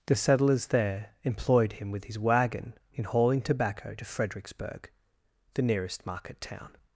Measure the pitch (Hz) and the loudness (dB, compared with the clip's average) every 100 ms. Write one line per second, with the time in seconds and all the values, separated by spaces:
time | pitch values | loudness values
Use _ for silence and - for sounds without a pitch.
0 | - 139 - 135 139 131 - 127 104 98 | 2 2 4 4 4 2 2 0 0 -4
1 | 104 _ - 110 - 123 110 - 101 101 | -10 _ -4 -2 4 4 4 -2 -6 -6
2 | - 110 113 120 123 107 117 - _ - | -8 -2 2 4 2 -4 -10 -16 _ -8
3 | 101 120 120 135 131 131 110 98 - 101 | -2 2 4 2 0 0 0 -2 -10 -12
4 | - - 107 101 - - - - - _ | -10 -4 -4 -4 -14 -10 -10 -10 -16 _
5 | _ _ _ _ _ - 123 104 92 - | _ _ _ _ _ -2 0 0 -2 -8
6 | - 90 - - - - - - _ | -8 -10 -12 -14 -12 -12 -16 -20 _